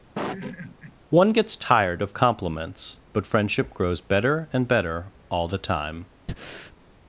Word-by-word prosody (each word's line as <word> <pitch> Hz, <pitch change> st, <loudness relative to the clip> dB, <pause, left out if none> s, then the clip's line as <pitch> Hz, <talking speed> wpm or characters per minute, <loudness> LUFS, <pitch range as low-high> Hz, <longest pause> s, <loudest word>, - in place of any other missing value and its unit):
One 180 Hz, +7 st, +7 dB
gets 220 Hz, -1 st, +3 dB
tired 95 Hz, 0 st, +3 dB
of 100 Hz, -, -6 dB
compliments, 90 Hz, -10 st, -1 dB, 0.2 s
but -, -, -1 dB
friendship 110 Hz, +3 st, 0 dB
grows 90 Hz, -3 st, -2 dB
better 140 Hz, +11 st, +1 dB
and 125 Hz, -1 st, +1 dB
better 95 Hz, -5 st, 0 dB, 0.2 s
all 85 Hz, -2 st, -1 dB
the 100 Hz, -, -4 dB
time." 80 Hz, -2 st, -4 dB
100 Hz, 120 wpm, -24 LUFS, 85-125 Hz, 0.2 s, One